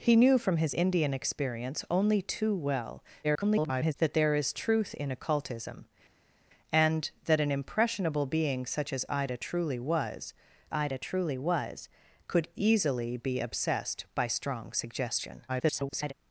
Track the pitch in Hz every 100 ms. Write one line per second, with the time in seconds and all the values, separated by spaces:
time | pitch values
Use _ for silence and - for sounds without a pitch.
0 | - 233 254 262 - 165 156 - 185 175
1 | 147 135 - - 135 117 123 - - 180
2 | 208 214 - - 220 196 143 135 117 -
3 | - - 151 151 208 214 156 131 160 -
4 | 156 160 151 147 143 - - 220 208 -
5 | 139 127 - 151 - 117 117 117 - _
6 | _ _ _ _ _ _ _ 160 156 160
7 | - _ - 151 147 139 139 - 226 -
8 | 175 147 139 160 156 127 127 - 143 135
9 | - 143 139 123 - 175 165 123 127 165
10 | 113 - - _ _ _ _ 151 147 135
11 | - 185 170 131 151 165 117 - - _
12 | _ _ - 175 160 - 208 220 147 123
13 | 120 120 135 127 123 - - 120 113 -
14 | - - 120 - 143 120 110 - 117 -
15 | 120 - - - - 127 160 - 139 -
16 | 147 - _